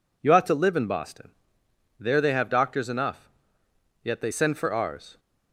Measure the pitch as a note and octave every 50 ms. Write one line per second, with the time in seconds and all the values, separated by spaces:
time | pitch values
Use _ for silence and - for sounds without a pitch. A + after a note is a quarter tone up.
0 | _ _ _ _ - C3+ E3 F#3 F3+ - D#3+ C#3 E3+ G3 F3 D#3+ A#2 G2 G2 E2
1 | D2+ - - - - - _ _ _ _ _ _ _ _ _ _ _ _ _ _
2 | G2+ A2+ C3+ D3+ C#3+ D3+ C3+ C3 A#2+ G2+ B2 B2 C3+ C3+ - C#3+ A#2+ A#2+ A#2+ B2
3 | C#3 A#2+ E2+ - _ _ _ _ _ _ _ _ _ _ _ _ _ _ _ _
4 | _ A#2 A2+ - - A2+ G2+ - D#3 D3+ D3 - - A2 G2+ A2+ G#2+ E2 C#2+ C2+
5 | - - - _ _ _ _ _ _ _